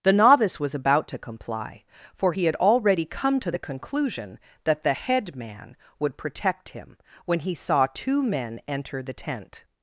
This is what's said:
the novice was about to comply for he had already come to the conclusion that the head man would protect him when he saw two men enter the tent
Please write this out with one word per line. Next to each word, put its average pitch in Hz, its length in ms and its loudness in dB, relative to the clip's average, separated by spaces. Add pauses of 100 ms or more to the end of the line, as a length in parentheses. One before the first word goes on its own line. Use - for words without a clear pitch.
the 196 100 6
novice 220 460 6
was 143 140 -2
about 139 360 2
to 127 100 -8
comply 113 640 -8 (320)
for 180 180 2
he 180 140 -2
had 160 120 4
already 202 480 4
come 269 360 0
to 180 100 -4
the 170 100 -4
conclusion 135 800 -6 (260)
that 156 180 0
the 143 100 2
head 202 460 -2
man 104 400 -12 (240)
would 147 180 -2
protect - 520 -4
him - 280 -14 (280)
when 170 140 0
he 170 140 -4
saw 147 320 2
two 277 380 -2
men 127 420 -2
enter 139 380 -6
the 127 100 -8
tent - 520 -8 (160)